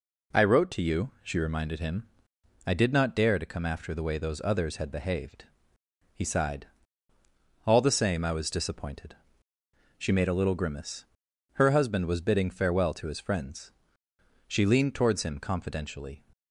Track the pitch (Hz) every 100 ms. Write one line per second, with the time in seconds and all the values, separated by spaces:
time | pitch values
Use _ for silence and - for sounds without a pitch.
0 | _ _ _ - 104 127 185 - 82 80
1 | 123 _ - 87 80 80 78 80 80 90
2 | - _ _ _ _ _ - 92 123 139
3 | 131 - 113 95 80 90 85 80 - 80
4 | 80 78 80 78 - 101 80 - 73 78
5 | 92 85 69 - - _ _ _ _ _
6 | _ - 85 90 76 71 - _ _ _
7 | _ _ _ _ _ _ - 117 131 -
8 | 104 82 82 80 78 90 - - 73 69
9 | - - _ _ _ _ _ _ _ _
10 | - 95 90 90 95 90 85 73 - -
11 | _ _ _ _ _ - 135 147 127 101
12 | 85 87 90 98 92 - 92 90 87 -
13 | 80 71 - 95 69 78 - _ _ _
14 | _ _ _ _ _ - 101 127 139 -
15 | 123 101 82 71 - 90 - 78 76 -
16 | 69 69 _ _ _